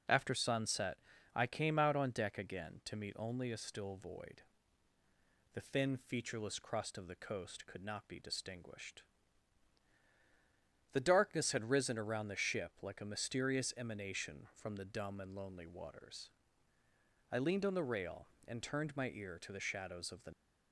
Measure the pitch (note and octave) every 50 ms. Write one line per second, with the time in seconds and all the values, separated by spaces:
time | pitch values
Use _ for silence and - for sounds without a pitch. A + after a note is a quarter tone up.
0 | _ - - C#3 - - C3 - - B2+ A#2 A2+ A2 G#2+ - - G#2 F#2 - -
1 | - - - - - - - A#2 B2 B2 - - D3+ D#3 D#3 D3+ D3+ D3 C#3+ C#3+
2 | C#3 B2+ A#2 - A2 G2+ - - G2+ G2 F#2+ F2+ E2 D#2+ F#2 - _ - - G#2+
3 | G#2 G2+ - - A2 A2+ A#2+ B2+ B2+ A#2+ A2+ G#2+ - - - A2 G2+ G2 G2 F#2+
4 | F#2 F2 F2+ F2+ - - - - - - _ _ _ _ _ _ _ _ _ _
5 | _ _ _ _ _ _ _ _ _ _ - G#2+ - - - C#3 C3+ C3+ C3+ B2+
6 | - - - B2 - - - A2+ G#2+ G2+ - - - - - A2 G2+ - - G#2+
7 | F#2 E2+ F2+ _ - - A2 G2 F2 - - - - - - F#2+ F#2 G#2 G#2+ G#2
8 | - - F#2 F2 - - - - - - F#2+ F2 E2 - - - - - - -
9 | - _ _ _ _ _ _ _ _ _ _ _ _ _ _ _ _ _ _ _
10 | _ _ _ _ - _ - _ _ _ _ _ _ _ _ _ _ _ - C3+
11 | B2 F3 F3+ F#3+ G#3 - - E3 C#3 - - B2 G#2+ A2+ C3+ C#3+ B2 B2+ B2 A2+
12 | G#2+ G#2 A2 G#2+ G#2+ G#2 G2 - - - - A2 F2 F2 _ - - G2 G2 -
13 | G#2 G#2 G#2 - - - - C3 C3 C3+ C3 C3 B2+ - - A#2+ B2 A2+ A2 G#2
14 | G2+ G2 F#2 - - - D2+ C#2 - - - - - A2 G#2 G2 F#2+ G2 - A2
15 | G2+ G2+ G2+ G2 F#2+ F#2+ F#2+ G2+ G2 G2 F#2+ F2+ E2+ E2+ F2 F2 E2+ C#2+ - -
16 | - - - - - - _ _ _ _ _ _ _ _ _ _ _ _ _ _
17 | _ _ _ _ _ _ - B2 C3+ E3 F#3 G3+ F#3 G3+ F#3+ F#3 D#3+ B2 A#2 G2+
18 | F2+ E2 D#2+ D#2 - - - _ - - A#2 A#2 - - - D3 D#3 D3+ C#3 C#3+
19 | C3 B2 C#2+ G#2 G2+ F#2 E2+ E2+ - - G2+ F#2+ - - - G2 F#2+ F2+ F2+ F2
20 | F2 - F#2 F2 - F#2 E2+ _ _ _ _ _ _ _